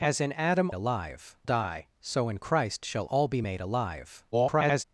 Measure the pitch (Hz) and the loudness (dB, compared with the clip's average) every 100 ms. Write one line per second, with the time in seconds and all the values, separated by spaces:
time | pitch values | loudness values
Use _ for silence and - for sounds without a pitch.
0 | 151 135 143 151 160 180 180 92 113 117 | 2 2 -2 0 2 2 2 0 -2 -2
1 | 80 67 - - - 120 98 80 - _ | -4 -10 -18 -12 -2 0 0 -6 -12 _
2 | - 139 117 101 - 160 113 - - 110 | -4 -2 0 -4 0 0 0 -4 -6 -4
3 | 95 135 143 127 104 92 92 120 104 76 | 0 0 2 0 -2 -4 -2 -2 -4 -8
4 | 62 - _ 117 127 156 151 143 - | -14 -20 _ 2 4 4 4 2 0